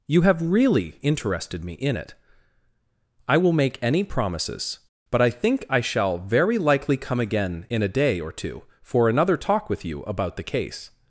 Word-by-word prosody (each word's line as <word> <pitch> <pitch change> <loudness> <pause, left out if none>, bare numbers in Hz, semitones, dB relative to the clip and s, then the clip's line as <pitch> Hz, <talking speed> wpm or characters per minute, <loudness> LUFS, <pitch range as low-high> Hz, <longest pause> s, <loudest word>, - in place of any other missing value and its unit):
You 170 +5 +5
have 185 -2 +5
really 185 - +2
interested 100 - -2
me 85 -1 -9
in 135 +4 -2
it. - - -11 1.1
I 140 - +5
will 175 +1 +4
make 135 -4 +1
any 150 +11 +2
promises, 95 - -4 0.3
but 120 - +2
I 120 - +6
think 220 - -1
I 130 -3 +3
shall 95 -6 0
very 100 - +2
likely 145 -6 +2
come 125 -1 -4
again 100 -6 -2
in 115 -2 -1
a 100 - +2
day 115 -2 +1
or 80 0 -8
two - - -9 0.2
for 120 -2 +2
another 165 +9 +3
talk 210 +4 -1
with - - -4
you 75 -4 -7
about - - -5
the - - -7
case. - - -6
130 Hz, 185 wpm, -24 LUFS, 100-165 Hz, 1.1 s, I